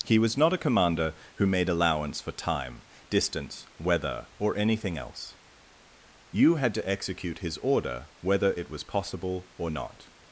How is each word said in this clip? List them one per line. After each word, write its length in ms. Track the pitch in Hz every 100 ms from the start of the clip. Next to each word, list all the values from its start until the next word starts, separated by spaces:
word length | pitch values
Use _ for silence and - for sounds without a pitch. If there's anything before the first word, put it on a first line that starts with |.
He 140 | - 110
was 180 | 113 131
not 160 | 160
a 40 | 175
commander 560 | 151 110 87 80 80 78 -
who 100 | -
made 240 | 98 92 90
allowance 520 | 85 85 78 73 73
for 100 | -
time, 520 | - - 76 64 58 - - -
distance, 580 | 101 - 80 71 - - -
weather, 480 | 85 85 73 58 - -
or 180 | 104 101
anything 400 | 107 107 101 78
else. 400 | 60 - - - - - - - - - - - -
You 240 | 101 143
had 180 | 160 131
to 140 | 104 95
execute 500 | 98 - 90 87 80
his 180 | 87 80
order 500 | 127 135 73 62 71 -
whether 340 | 90 98 98 87
it 140 | 85
was 140 | 76
possible 640 | - 101 95 87 92 92 - -
or 140 | 85
not. 380 | 76 58 - - - -